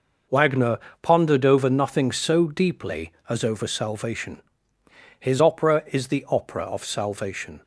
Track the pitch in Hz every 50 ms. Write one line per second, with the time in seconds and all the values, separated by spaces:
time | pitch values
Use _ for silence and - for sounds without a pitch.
0 | _ _ _ _ _ _ 127 135 151 147 131 131 120 117 113 - - - - _
1 | - - 170 170 170 156 147 135 127 135 139 139 131 131 127 135 139 - - 156
2 | 135 123 - - - - 160 170 170 151 147 - 185 180 - _ - 92 80 78
3 | 82 80 _ _ _ - 127 117 - 113 110 101 117 - - - 117 110 107 110
4 | - 117 113 - - 98 - - _ _ _ _ _ _ _ _ _ _ _ -
5 | - - - _ - 131 131 127 156 160 156 - - 156 156 151 - - - 143
6 | 127 - 147 139 - - 139 113 - - - 90 87 95 110 101 - - - -
7 | 104 104 101 - 107 98 92 - - - - - _